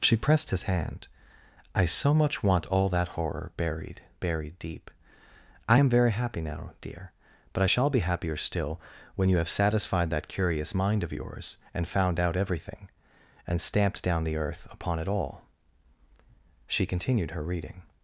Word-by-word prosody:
She 115 - +6
pressed 150 +7 +3
his 95 -2 +2
hand. 90 -6 -4 0.7
"I 95 - +3
so 140 - +9
much 150 -2 +1
want 90 -5 +2
all 95 0 +1
that 90 -1 -1
horror 80 -3 -6
buried 80 -1 -5 0.2
buried 80 -1 -4
deep. 80 -2 -11 0.8
I 115 - +8
am 140 +1 +6
very 120 -1 +4
happy 120 -5 -4
now, 80 0 -8
dear, 90 0 -13 0.4
but 95 - 0
I - - +2
shall 125 +9 +4
be 130 -5 +1
happier 85 -3 -3
still 80 +3 -3 0.4
when 95 -1 +1
you 90 - +3
have 85 +3 +2
satisfied 100 -5 +2
that 75 -1 -4
curious 90 +1 -1
mind 100 0 0
of 80 - -10
yours 75 - -3
and 85 -2 -3
found 90 -2 0
out 90 0 0
everything, 90 -4 -5 0.6
and 85 -1 -2
stamped 100 +2 +2
down 85 -3 -1
the 80 -1 -3
earth 75 -2 -6
upon 85 -2 -5
it 80 - -6
all." 95 -8 -4 1.2
She - - +1
continued 90 -1 -2
her 80 -3 -7
reading. 90 +1 -7
90 Hz, 170 wpm, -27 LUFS, 80-100 Hz, 1.2 s, so